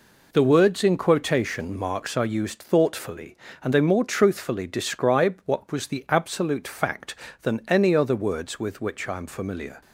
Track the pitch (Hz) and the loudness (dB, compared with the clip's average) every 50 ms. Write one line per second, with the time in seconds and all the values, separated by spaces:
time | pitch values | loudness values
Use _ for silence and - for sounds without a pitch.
0 | _ _ _ _ _ _ - 151 135 127 147 165 185 208 180 - - 196 180 - | _ _ _ _ _ _ 2 4 6 6 6 6 6 4 2 2 2 2 2 2
1 | - - 165 151 - - 156 131 107 - - - 90 87 98 92 95 92 92 98 | 4 2 2 4 2 0 0 0 0 -2 -6 -8 -8 -8 -6 -6 -4 -4 -4 -6
2 | - - - 127 117 113 110 107 107 104 - _ - - - 165 160 - - - | -6 -4 -2 -2 -2 0 0 -2 -2 -4 -6 _ -4 2 4 4 4 2 0 -8
3 | - - 92 80 80 73 - _ - - - - - 131 131 143 147 160 190 226 | -12 -12 -12 -12 -14 -16 -18 _ -20 -20 -20 -6 -2 2 4 4 4 4 4 2
4 | 247 - - - 208 202 185 - - - 120 98 92 87 - 107 - - - - | 2 -2 2 4 4 4 4 0 -6 -6 -4 -4 -6 -6 -6 -6 -4 -6 -4 0
5 | - 123 127 135 165 196 185 - _ - 135 - _ - 151 139 - - 143 131 | 2 2 4 4 2 0 -2 -6 _ -4 -4 -4 _ -8 -8 -8 -6 -6 -8 -8
6 | - - 151 170 165 - - - 180 156 143 123 - - - - - 98 - - | -2 0 0 0 0 -2 -6 -4 -2 -2 -2 -4 -6 -12 -6 -4 -4 -4 -4 -8
7 | - - - - - - - _ - 127 113 113 - - 180 196 196 185 170 156 | -12 -16 -16 -16 -18 -20 -20 _ -4 -2 -2 -2 0 2 2 4 4 4 4 2
8 | 147 123 131 104 98 104 85 78 85 - - - 110 104 95 - 107 104 - - | 2 0 0 -2 0 -2 -2 -4 -6 -10 -8 -6 -6 -8 -6 -6 -8 -8 -6 -6
9 | - - 92 92 87 - - - 95 98 92 82 76 67 62 - _ _ | -10 -8 -8 -8 -10 -12 -10 -8 -6 -6 -6 -8 -8 -10 -14 -18 _ _